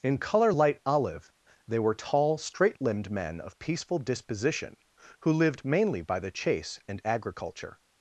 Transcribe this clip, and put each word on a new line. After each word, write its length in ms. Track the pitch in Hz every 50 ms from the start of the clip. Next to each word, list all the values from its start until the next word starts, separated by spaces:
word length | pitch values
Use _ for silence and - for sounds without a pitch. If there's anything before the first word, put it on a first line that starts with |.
| -
In 140 | 131 139
color 340 | 131 - - - 214 233 226
light 300 | 185 147 151 147 143 - _
olive, 440 | 135 143 151 127 92 82 85 - - _ _ _ _ _ _ _ -
they 100 | 110 113
were 160 | 110 110
tall 460 | 110 - - - - 143 147 151 160 151
straight 420 | - - - - 185 214 - _
limbed 300 | 135 120 104 104 104 92
men 300 | 104 98 90 78 82 82
of 180 | - - -
peaceful 400 | _ - - 170 165 - _ 180
disposition 800 | 170 120 131 123 - - - 113 98 110 147 156 - - - - _ _ _ _ _ - - - _
who 120 | - 165 156
lived 320 | 160 160 160 135 - -
mainly 380 | 135 147 185 226 208 127 90 80
by 160 | - 92 92
the 120 | 87 95
chase 480 | - - - 175 123 80 - - - - _
and 140 | - 98 98 -
agriculture." 760 | 107 113 117 101 101 82 - 95 82 - - - 85 - _ _ _ _ _